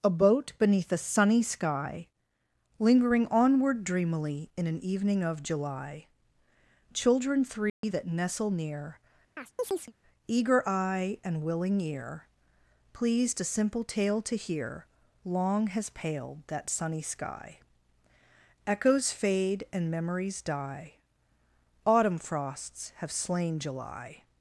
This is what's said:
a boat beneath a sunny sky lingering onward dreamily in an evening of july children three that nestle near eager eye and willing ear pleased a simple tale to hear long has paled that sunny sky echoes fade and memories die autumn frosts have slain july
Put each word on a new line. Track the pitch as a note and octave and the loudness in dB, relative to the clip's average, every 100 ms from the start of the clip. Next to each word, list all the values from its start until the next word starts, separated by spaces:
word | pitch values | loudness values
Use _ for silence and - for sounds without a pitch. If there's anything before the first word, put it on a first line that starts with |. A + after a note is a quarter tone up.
a | G3+ | 2
boat | E3+ G3 B3+ - - | 6 6 6 0 0
beneath | G#3 G3 F3 | 4 4 2
a | E3+ | -4
sunny | - - G3+ A#3 | 0 4 6 4
sky | A3 - D#3+ C#3 C#3+ C#3 E3 _ _ _ _ _ _ _ | 2 -2 -2 -2 -6 -10 -16 _ _ _ _ _ _ _
lingering | A3 B3+ A#3+ A#3 A#3 | 6 6 6 2 4
onward | A3+ B3+ C4+ C#4 A#3+ | 4 6 6 4 0
dreamily | F3+ F3+ E3+ D#3+ D3+ C#3+ D#3+ - | 0 0 0 0 -2 -6 -8 -4
in | |
an | E3+ E3 | -2 -2
evening | F#3 F#3+ G3+ G3+ | -4 -2 0 0
of | E3+ D#3+ | -2 -4
july | D3 D#3 C#3+ C3+ C#3 D3 - _ _ _ _ _ _ _ _ | -4 -4 -4 -8 -10 -14 -20 _ _ _ _ _ _ _ _
children | - B3 B3+ C4 C#4 | 0 4 4 2 0
three | B3 G#3+ G#3 _ A3 | 0 -2 -4 _ -4
that | F#3 F3 | -4 -2
nestle | E3 F3+ - G#3+ | -2 -2 -2 -2
near | F3+ D#3 D3 D3 D3+ _ _ _ - B3+ - A#4+ F#4+ - _ _ _ - | -2 -4 -6 -10 -14 _ _ _ -16 -12 -8 -4 -4 -6 _ _ _ -2
eager | A#3 A#3+ B3+ - | 0 4 2 2
eye | F#3+ F#3+ F#3+ F#3 - | -2 0 -2 -2 -4
and | F#3 D#3+ | -4 -2
willing | D#3 E3 F#3 G3+ | -2 -2 0 0
ear | D#3+ C#3+ A#2+ D#3 _ _ _ _ _ _ _ | 0 -6 -8 -12 _ _ _ _ _ _ _
pleased | - A#3+ A#3 B3 - | -2 0 2 0 -2
a | |
simple | F3 - G#3+ A#3 | -4 0 0 -2
tale | - - G3+ G#3+ | -4 0 0 0
to | - A3+ | -2 -6
hear | - D#3 A2+ D#3+ - _ _ _ | -4 -4 -4 -10 -16 _ _ _
long | F#3 F3+ F#3 G#3 A3 | -4 0 2 2 0
has | G3 G#3 | -2 -6
paled | - D#3+ D3+ B2 D3 - | -6 -4 -4 -8 -12 -8
that | D3+ - | -8 -4
sunny | - D#3+ D#3+ | -4 -2 -4
sky | D3+ - - - - - _ _ _ _ _ _ _ _ _ _ - | -6 -8 -8 -10 -16 -20 _ _ _ _ _ _ _ _ _ _ -4
echoes | G#3 C4 C4+ - | 2 4 4 0
fade | - G3+ F#3+ F#3+ G3 - | -2 0 2 0 -2 -4
and | F#3+ E3 | -4 -2
memories | E3 E3+ F3+ G3 F#3+ | -2 -2 -4 -4 -6
die | - C#3+ C#3 C#3 - _ _ _ _ _ _ _ _ _ - | -6 -6 -6 -10 -14 _ _ _ _ _ _ _ _ _ 4
autumn | A#3 G#3+ E3+ | 6 6 0
frosts | - D#3 C#3 C3+ - - - - | -4 -4 -4 -8 -14 -14 -16 -10
have | D#3 | -8
slain | - - F3+ E3+ D#3 | -6 -2 0 0 -2
july | C#3+ C3 B2 G#2+ B2+ D3+ _ _ | -4 -8 -10 -12 -14 -18 _ _